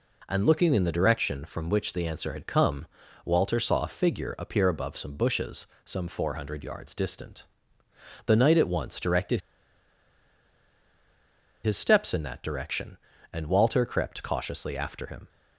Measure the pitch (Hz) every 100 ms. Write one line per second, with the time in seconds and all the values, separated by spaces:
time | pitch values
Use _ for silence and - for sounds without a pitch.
0 | _ _ - 98 110 156 170 120 87 82
1 | 98 113 - 71 - - 82 104 - 90
2 | 82 78 78 71 - 151 120 69 - _
3 | - - - 87 98 120 - 67 73 -
4 | 180 117 64 - - - 92 76 65 -
5 | 76 71 123 - 64 - - _ - 95
6 | 87 - 78 71 80 73 67 - - -
7 | 95 - - - - _ _ _ _ _
8 | - - - 113 139 165 90 87 64 -
9 | 90 90 - 117 _ _ _ _ _ _
10 | _ _ _ _ _ _ _ _ _ _
11 | _ _ _ _ _ _ 110 104 - 214
12 | - 85 78 - - - 67 - - 92
13 | _ _ - 85 78 92 113 127 120 -
14 | 69 - - 65 - - 76 67 69 -
15 | - 69 71 _ _